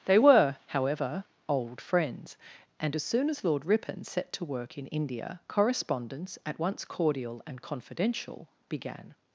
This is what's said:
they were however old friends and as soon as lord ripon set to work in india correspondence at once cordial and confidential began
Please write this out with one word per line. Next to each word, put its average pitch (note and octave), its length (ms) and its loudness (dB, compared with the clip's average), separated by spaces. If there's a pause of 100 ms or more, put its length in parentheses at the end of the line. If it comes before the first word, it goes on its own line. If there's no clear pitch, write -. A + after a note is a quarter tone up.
they F#3+ 140 6
were A3 380 8 (120)
however C#3+ 560 -2 (240)
old B2 340 -2
friends C#3 560 -2 (420)
and C#3+ 140 0
as D#3 80 -2
soon C#4 280 0
as D4 140 -6
lord D3+ 220 2
ripon - 380 0
set - 300 -4
to - 100 -6
work C3 340 -6
in C3+ 100 -8
india D3+ 600 -4
correspondence D#3 960 -2
at D#3 160 -4
once F3+ 240 -2
cordial C3 640 -2
and B2+ 140 -10
confidential - 880 -4 (180)
began - 480 -8 (180)